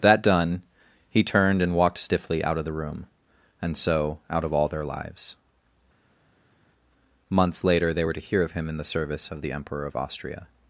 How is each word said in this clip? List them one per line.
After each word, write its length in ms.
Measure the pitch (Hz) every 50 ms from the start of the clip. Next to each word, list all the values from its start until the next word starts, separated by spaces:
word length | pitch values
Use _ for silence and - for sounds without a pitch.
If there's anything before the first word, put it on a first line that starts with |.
That 220 | - 104 110 107 -
done 400 | 107 92 87 85 85 87 90 - _ _ _ _ _ _ _ _ _
he 120 | _ 113
turned 380 | 104 - - 101 98 98 98 92
and 140 | 90 87 87
walked 240 | 85 87 87 - -
stiffly 460 | - - 92 82 - - 82 80 73
out 140 | 78 82 80
of 60 | 78
the 80 | 80
room, 340 | 78 80 78 76 76 - 87 _ _ _ _ _ _ _ _ _ _ _
and 160 | - 85 80
so 420 | - - 87 82 78 76 76 76 - _ _
out 140 | 82 82 80
of 80 | 78
all 160 | 76 73 76 76
their 160 | 78 78 76
lives. 500 | 71 71 73 - - - - - - - _ _ _ _ _ _ _ _ _ _ _ _ _ _ _ _ _ _ _ _ _ _ _ _ _ _ _ _ _ _ _ _ _ _ _ _ _ _ _
Months 320 | 98 92 92 90 85 -
later 320 | - 92 87 85 85 82 82
they 100 | 82 82
were 120 | 82 80
to 60 | 80
hear 220 | - - 107 95
of 100 | 85 78 -
him 160 | 85 78 80
in 80 | 80
the 80 | 76 73
service 460 | - - 85 78 73 76 71 - -
of 100 | 82 76
the 120 | 71 73 65
Emperor 320 | 73 71 - 73 73 71
of 100 | 73 -
Austria. 520 | 62 67 69 - - - 67 71 - - - _ _ _